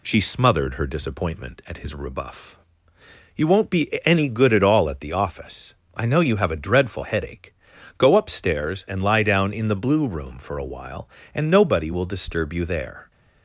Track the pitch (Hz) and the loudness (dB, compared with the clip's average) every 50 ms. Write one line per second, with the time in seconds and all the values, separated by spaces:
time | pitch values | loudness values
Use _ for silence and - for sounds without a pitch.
0 | _ - - 107 - - - - 127 123 101 80 67 67 65 - 76 67 67 73 | _ 0 2 2 2 2 2 4 4 4 4 4 0 -2 -2 -4 -4 -4 -4 -4
1 | - - 67 - 92 85 78 65 64 62 62 - _ - 82 - - 73 71 71 | -6 -6 -4 -4 -4 -4 -4 -6 -12 -14 -16 -16 _ -14 -14 -10 -10 -10 -10 -8
2 | 69 65 65 - 67 62 - - - - - _ _ _ _ _ _ _ _ _ | -10 -8 -8 -8 -10 -10 -14 -18 -20 -20 -20 _ _ _ _ _ _ _ _ _
3 | - - - - _ _ _ - 151 156 190 214 214 - - 170 147 - - - | -20 -20 -20 -20 _ _ _ -2 2 4 4 4 4 2 0 0 0 0 -4 -2
4 | - 151 175 165 151 139 110 113 131 127 110 101 95 98 107 107 82 73 67 - | 2 2 4 4 2 0 2 4 4 6 6 6 6 6 6 4 4 0 -4 -8
5 | 73 76 85 92 101 87 - - - - - - - - - _ _ _ _ - | -8 -4 -2 -2 -2 -2 -4 -12 -18 -18 -18 -18 -18 -20 -20 _ _ _ _ -4
6 | 117 120 135 170 170 135 110 98 98 85 80 73 71 92 113 135 135 117 - - | -2 2 2 2 2 2 2 0 0 -2 -2 -6 -2 2 2 2 2 2 -4 -10
7 | - - 113 101 - - - - - - _ _ _ _ _ - - - _ _ | -6 -4 -4 -4 -4 -6 -14 -20 -20 -20 _ _ _ _ _ -20 -20 -20 _ _
8 | 127 135 170 214 202 - - - - 95 78 73 76 80 92 - - - 98 95 | 4 6 6 6 2 0 -8 -4 -2 -2 -2 -2 -4 -6 -6 -8 -10 -8 -6 -2
9 | 95 101 110 110 107 104 101 98 98 101 101 110 110 107 104 95 110 127 147 156 | 0 2 2 2 2 2 2 2 0 0 -2 -4 -2 -2 -2 -2 0 0 0 0
10 | 151 123 87 76 69 65 62 64 - - 71 73 67 65 65 64 65 64 71 80 | 0 -2 -4 -6 -8 -10 -14 -16 -12 -10 -8 -8 -8 -8 -10 -12 -12 -12 -12 -14
11 | - _ - - - - _ - 151 156 175 202 208 147 104 85 80 78 85 90 | -14 _ -20 -20 -20 -12 _ -4 0 4 6 6 6 6 2 0 0 -2 -2 -4
12 | 90 90 101 92 - - - 85 80 73 80 87 85 78 87 78 64 - - - | -4 -4 -4 -4 -4 -4 -2 -4 -4 -2 -2 -4 -4 -2 -4 -6 -6 -8 -14 -18
13 | - _ _ _ _ _ _ _ | -20 _ _ _ _ _ _ _